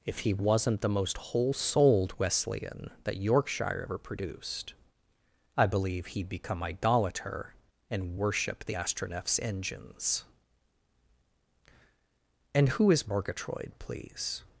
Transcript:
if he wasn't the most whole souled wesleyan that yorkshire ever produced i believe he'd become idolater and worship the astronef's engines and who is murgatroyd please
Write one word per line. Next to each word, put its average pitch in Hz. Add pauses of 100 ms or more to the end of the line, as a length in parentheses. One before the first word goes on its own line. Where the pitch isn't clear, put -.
if 110
he 107
wasn't 107
the 107
most 98
whole 123
souled 123
wesleyan - (120)
that 101
yorkshire 98
ever 90
produced - (840)
i 117
believe 95
he'd 92
become 92
idolater 98 (360)
and 92
worship 101
the 101
astronef's 90
engines - (2250)
and 143
who 214
is 156
murgatroyd -
please - (160)